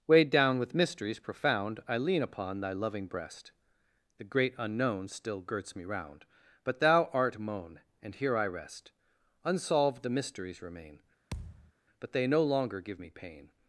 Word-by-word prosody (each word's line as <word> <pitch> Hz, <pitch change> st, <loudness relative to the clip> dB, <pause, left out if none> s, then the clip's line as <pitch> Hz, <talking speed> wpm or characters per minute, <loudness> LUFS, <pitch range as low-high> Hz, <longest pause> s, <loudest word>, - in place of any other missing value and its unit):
Weighed 160 Hz, -1 st, +9 dB
down 135 Hz, -3 st, +6 dB
with 120 Hz, -, -4 dB
mysteries 115 Hz, -11 st, 0 dB
profound 110 Hz, -1 st, -1 dB
I 115 Hz, -2 st, 0 dB
lean 160 Hz, +5 st, +2 dB
upon 100 Hz, -5 st, -5 dB
Thy 95 Hz, -1 st, -3 dB
loving 100 Hz, 0 st, -4 dB
breast; -, -, -10 dB, 0.6 s
The -, -, -14 dB
great 130 Hz, +4 st, +1 dB
unknown 110 Hz, -4 st, -2 dB
still 105 Hz, -5 st, -7 dB
girts 95 Hz, +1 st, -7 dB
me 90 Hz, -, -11 dB
round, 85 Hz, -7 st, -8 dB, 0.4 s
But 130 Hz, 0 st, -3 dB
Thou 165 Hz, +2 st, +7 dB
art 130 Hz, -4 st, +1 dB
moan, 95 Hz, -7 st, -8 dB, 0.2 s
and 100 Hz, -3 st, -12 dB
here 135 Hz, -2 st, 0 dB
I 110 Hz, -2 st, +2 dB
rest; 90 Hz, -2 st, -10 dB, 0.5 s
Unsolved 155 Hz, -6 st, +2 dB
the 125 Hz, -, -4 dB
mysteries 120 Hz, -9 st, -5 dB
remain; 85 Hz, -4 st, -15 dB, 1.0 s
But -, -, -12 dB
they 125 Hz, -, +1 dB
no 155 Hz, +4 st, +5 dB
longer 135 Hz, -9 st, 0 dB
give 90 Hz, -1 st, -11 dB
me 85 Hz, -2 st, -14 dB
pain. 80 Hz, -4 st, -17 dB
110 Hz, 160 wpm, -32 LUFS, 95-135 Hz, 1.0 s, Weighed